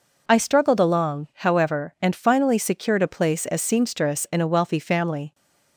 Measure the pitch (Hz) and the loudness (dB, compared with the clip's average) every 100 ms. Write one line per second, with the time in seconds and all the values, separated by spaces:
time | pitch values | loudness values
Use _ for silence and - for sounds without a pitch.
0 | _ _ - 226 - 277 294 220 170 170 | _ _ 0 0 4 2 4 2 2 2
1 | 160 143 151 - 185 175 160 151 147 _ | 0 -4 -10 -4 0 2 0 -2 -8 _
2 | 185 - 233 262 277 226 - 180 - 208 | -4 0 0 2 2 0 -2 -4 -2 0
3 | 180 - 165 160 - 165 - 226 240 - | 0 0 -2 -2 -4 -4 0 0 0 -2
4 | 151 147 - 170 160 170 170 160 - 175 | -2 -2 -4 -2 0 0 0 -4 -2 -2
5 | 170 151 151 _ _ _ _ | -2 -6 -10 _ _ _ _